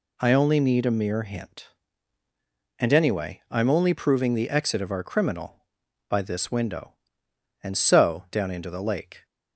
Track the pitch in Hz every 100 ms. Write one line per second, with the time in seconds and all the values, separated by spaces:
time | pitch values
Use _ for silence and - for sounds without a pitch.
0 | _ _ 123 135 147 151 135 123 123 113
1 | 104 110 104 98 - - - _ _ _
2 | _ _ _ _ _ _ _ _ 120 143
3 | 160 92 82 87 _ 120 117 160 180 170
4 | - 131 127 120 120 147 - 101 98 95
5 | 90 - 175 87 82 _ _ _ _ _
6 | _ 101 98 90 - 120 117 85 - _
7 | _ _ _ _ _ _ 98 95 - 170
8 | 95 82 - 107 95 90 87 90 104 92
9 | - - _ _ _